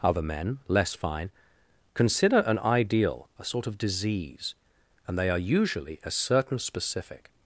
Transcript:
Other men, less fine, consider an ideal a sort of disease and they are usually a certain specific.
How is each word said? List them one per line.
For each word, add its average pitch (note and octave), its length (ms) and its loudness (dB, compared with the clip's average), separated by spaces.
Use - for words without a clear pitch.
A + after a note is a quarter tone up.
Other E2+ 180 2
men, D#2+ 460 -4
less F#2+ 260 2
fine, D#2+ 360 -6
consider F#3+ 460 4
an A2 200 2
ideal A2 720 2
a - 40 -14
sort - 240 -4
of G#2+ 100 -8
disease F#2 760 -4
and F2 100 -2
they F#2 120 2
are F2+ 100 2
usually F2+ 640 -2
a B2+ 80 -8
certain C3 480 2
specific. - 720 -8